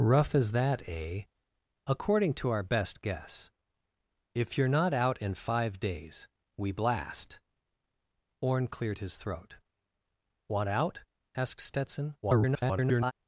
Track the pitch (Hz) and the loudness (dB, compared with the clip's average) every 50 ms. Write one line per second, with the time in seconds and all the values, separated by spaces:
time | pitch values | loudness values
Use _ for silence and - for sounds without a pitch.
0 | 117 110 127 143 151 - - 143 120 107 107 120 127 139 139 - - - 85 80 | 6 6 6 6 4 4 4 2 2 4 2 2 2 2 0 -2 -4 -8 -8 -6
1 | 78 80 90 101 101 _ _ _ _ _ _ _ _ _ _ _ _ - 135 - | -6 -6 -6 -8 -8 _ _ _ _ _ _ _ _ _ _ _ _ -2 -2 -2
2 | - - 208 214 208 165 - - - 127 113 104 101 95 123 110 95 - - - | 2 2 2 4 4 2 0 0 0 0 0 0 0 0 0 0 2 0 -4 -6
3 | - 104 90 78 - - - - - - _ _ _ _ _ _ _ _ _ _ | -4 -6 -6 -6 -8 -10 -10 -12 -12 -14 _ _ _ _ _ _ _ _ _ _
4 | _ _ _ _ _ _ _ 120 117 - - - 135 127 139 151 170 185 156 123 | _ _ _ _ _ _ _ -2 -2 0 0 2 2 4 4 4 2 2 2 2
5 | 123 127 127 - 110 98 95 - - - 117 120 117 113 98 95 - 101 87 80 | 2 2 2 0 -2 -2 -2 -2 -2 -2 0 0 0 -2 -2 -4 -4 -4 -4 -4
6 | 80 78 - - - _ _ _ _ _ _ - 101 98 95 107 107 120 120 92 | -10 -12 -14 -14 -16 _ _ _ _ _ _ -4 -4 -2 -2 0 0 0 0 0
7 | 73 76 - - - - - - _ _ _ _ _ _ _ _ _ _ _ _ | -4 -6 -6 -8 -8 -8 -12 -20 _ _ _ _ _ _ _ _ _ _ _ _
8 | _ _ _ _ _ _ _ _ - 131 131 131 127 117 - - 120 110 101 - | _ _ _ _ _ _ _ _ -2 0 2 0 0 -2 -2 -4 -4 -4 -2 -4
9 | 101 90 - - - 107 87 85 - _ - - _ _ _ _ _ _ _ _ | -6 -8 -8 -6 -6 -6 -6 -6 -10 _ -20 -20 _ _ _ _ _ _ _ _
10 | _ _ _ _ _ _ _ _ _ - 107 101 104 98 98 113 151 185 - - | _ _ _ _ _ _ _ _ _ -4 -2 -2 0 0 0 0 0 -2 -4 -10
11 | - _ _ _ _ _ _ 131 127 - - - - - - 143 135 - - - | -20 _ _ _ _ _ _ -4 -4 -4 -4 -6 -8 -4 -2 -4 -4 -2 -4 -4
12 | 143 151 147 _ - 101 117 113 107 - 135 - 123 131 101 95 127 131 131 120 | -4 -4 -6 _ 2 4 4 6 6 4 2 2 0 0 2 2 4 4 4 4
13 | 120 127 - _ _ | 2 0 -2 _ _